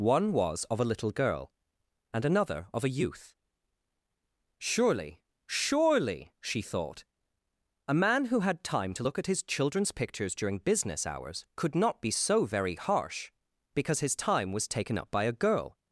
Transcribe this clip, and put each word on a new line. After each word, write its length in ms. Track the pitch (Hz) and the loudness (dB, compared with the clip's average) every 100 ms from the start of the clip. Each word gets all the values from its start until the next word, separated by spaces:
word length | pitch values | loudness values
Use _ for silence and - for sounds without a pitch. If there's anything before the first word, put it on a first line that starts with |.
One 320 | 104 143 214 | 4 4 4
was 300 | 147 87 80 - | 2 2 -2 -4
of 80 | 110 | 0
a 60 | |
little 260 | 120 107 110 | 0 0 -2
girl 400 | 101 131 76 67 _ _ _ _ _ _ | 0 0 0 -8 _ _ _ _ _ _
and 140 | 113 | -2
another 400 | 143 196 202 76 90 | 2 2 2 -4 -4
of 100 | 113 | -2
a 60 | 135 | -2
youth. 460 | 131 85 - - _ _ _ _ _ _ _ _ _ _ _ _ _ | 0 -2 -4 -20 _ _ _ _ _ _ _ _ _ _ _ _ _
Surely 640 | - - 240 120 76 78 _ _ | -4 2 2 2 -4 -12 _ _
Surely, 840 | - - - 277 320 285 127 76 - _ | -6 -4 2 4 6 4 2 -4 -10 _
she 220 | - 117 | -6 -6
thought, 400 | - 95 76 - - _ _ _ _ _ _ _ - | -2 -4 -4 -10 -20 _ _ _ _ _ _ _ 0
a 60 | |
man 320 | 151 202 247 | 2 4 2
who 140 | 254 247 | 2 2
had 240 | 190 170 | 2 -2
time 320 | - 127 95 | -2 -2 -2
to 100 | 95 | -2
look 160 | 127 - | -2 -2
at 80 | 185 | -2
his 160 | 190 | -4
children's 480 | - - 139 196 202 | -2 0 0 2 -2
pictures 460 | - 120 - 98 - | -2 -6 -2 -4 -2
during 240 | 104 98 | -2 0
business 440 | - 214 101 76 | 0 0 0 -4
hours 420 | - 69 64 - - - | -6 -6 -10 -12 -14 -4
could 180 | 170 | 0
not 260 | 165 226 - | 2 0 0
be 120 | 214 | -2
so 340 | - - 220 131 | 0 2 2 2
very 300 | 104 95 85 | 0 0 -2
harsh 560 | - 190 - - - _ _ _ _ | 0 0 0 -10 -12 _ _ _ _
because 260 | - 139 156 | -4 -2 0
his 140 | 143 | 0
time 380 | - - 175 95 | -2 2 2 2
was 160 | 101 - | -2 -2
taken 320 | 113 101 104 | -4 -2 -2
up 100 | - | 0
by 140 | 104 | 0
a 80 | 110 | 0
girl. 460 | 113 202 208 67 _ _ | 2 2 2 -2 _ _